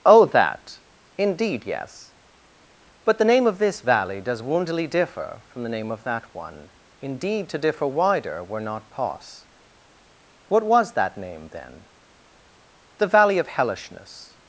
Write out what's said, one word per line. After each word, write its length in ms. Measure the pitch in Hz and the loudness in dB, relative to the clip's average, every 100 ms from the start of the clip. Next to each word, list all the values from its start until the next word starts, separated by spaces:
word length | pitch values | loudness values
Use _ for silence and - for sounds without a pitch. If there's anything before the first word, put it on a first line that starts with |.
"Oh, 200 | 180 226 | 10 8
that? 540 | 175 127 80 - - - _ _ _ - | 8 4 2 -2 -16 -20 _ _ _ -4
Indeed 480 | 202 175 226 123 | -2 -2 -4 -4
yes. 480 | 101 80 - - - _ _ _ _ _ _ _ _ _ | -6 -8 -10 -18 -20 _ _ _ _ _ _ _ _ _
But 140 | - 214 | -2 2
the 80 | |
name 200 | 220 247 | 4 4
of 140 | 240 185 | 2 2
this 220 | 208 - | -2 0
valley 400 | 120 117 95 98 | 2 2 0 -6
does 200 | 98 117 | -6 -6
woundily 460 | 120 165 170 165 160 | -2 -2 -2 -4 -2
differ 560 | 170 165 - - - - | -2 -2 -6 -12 -12 -16
from 180 | - | -10
the 60 | 117 | -6
name 220 | 113 110 | -6 -6
of 120 | 110 | -8
that 300 | 123 117 - | -6 -8 -8
one; 360 | 87 80 78 76 _ _ _ | -16 -16 -18 -20 _ _ _
indeed 480 | 139 131 185 214 170 | -12 -8 -6 -6 -6
to 80 | 151 | -4
differ 280 | 156 151 143 | -4 -2 -4
wider 560 | 139 190 185 95 80 | -2 0 -2 -4 -10
were 160 | 90 107 | -8 -8
not 300 | 107 107 - | -8 -10 -12
pos" 560 | - 117 71 - - - _ _ _ _ _ _ _ _ _ _ | -8 -8 -8 -16 -20 -20 _ _ _ _ _ _ _ _ _ _
"What 160 | 214 | 0
was 300 | 214 233 214 | 4 2 2
that 240 | - 95 - | -2 -2 -4
name, 320 | 92 80 78 | -12 -14 -14
then?" 360 | 85 64 64 - _ _ _ _ _ _ _ _ _ _ - | -16 -16 -20 -20 _ _ _ _ _ _ _ _ _ _ -4
"The 100 | 202 | 4
Valley 300 | 208 208 190 | 6 6 2
of 100 | 151 | -2
Hellishness." 880 | - 123 95 - 87 98 - - - | -2 -2 -2 -10 -20 -20 -20 -20 -20